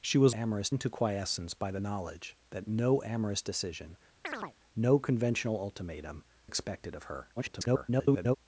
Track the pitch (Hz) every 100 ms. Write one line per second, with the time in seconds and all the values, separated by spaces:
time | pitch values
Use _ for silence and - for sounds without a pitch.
0 | - 143 135 110 117 104 98 135 123 -
1 | 113 98 95 - 85 - 98 98 101 101
2 | 85 85 - - _ 101 104 110 123 135
3 | 107 113 104 101 - - 92 - 78 85
4 | _ _ 339 269 180 - _ - 120 143
5 | 143 120 120 117 117 110 98 - 90 78
6 | 76 76 - _ - - - 92 85 76
7 | - 69 - - - - - 127 - 127
8 | 143 135 98 131